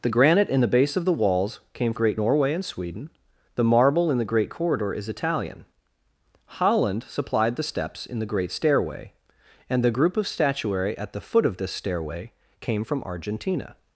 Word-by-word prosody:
The 120 - 0
granite 155 - +6
in 135 -1 +3
the 120 - +4
base 135 +7 +3
of 175 - -1
the 185 - +4
walls 100 - 0
came 120 -2 -1
great 110 -2 0
Norway 135 +7 +2
and 185 +3 -3
Sweden, 90 - -7 0.4
the 120 - +1
marble 135 +9 +5
in 130 - +1
the 120 - +1
great 110 0 0
corridor 155 -12 -1
is 105 +1 -6
Italian; 110 - -3 0.9
Holland 105 +4 +2
supplied 115 -5 -1
the 155 - -3
steps 155 - -5
in 120 - -7
the 110 - -3
great 95 -4 -2
stairway, - - 0 0.6
and 125 -1 +1
the 120 -2 +4
group 165 +9 +2
of 215 -2 +1
statuary 110 - -1
at 105 0 -8
the 100 - -6
foot 230 - +2
of 90 - -1
this 95 -1 -4
stairway 85 -6 -5 0.3
came 110 -2 -2
from 140 +2 -3
Argentina. 105 - -5
115 Hz, 185 wpm, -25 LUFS, 105-145 Hz, 0.9 s, granite